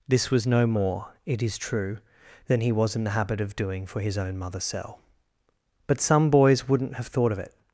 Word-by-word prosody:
This 130 -4 +2
was 125 -2 +2
no 120 -1 +4
more, 100 -2 -2
it 125 -6 -3
is 115 -3 -2
true, 105 -2 -4 0.5
than 125 -3 +2
he 120 +1 +1
was 110 -1 +1
in 115 - -2
the 105 - -2
habit 110 0 -2
of 100 -1 -5
doing 95 -3 -5
for 100 +3 -7
his 105 -1 -3
own 95 -1 -5
mother; 95 0 -8
cell 90 - -6 0.9
but - - +1
some 155 0 +5
boys 135 -2 +6
wouldn't 135 0 0
have 125 -1 -8
thought 120 -4 +1
of 105 - -4
it. 95 - -11
110 Hz, 215 wpm, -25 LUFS, 100-125 Hz, 0.9 s, boys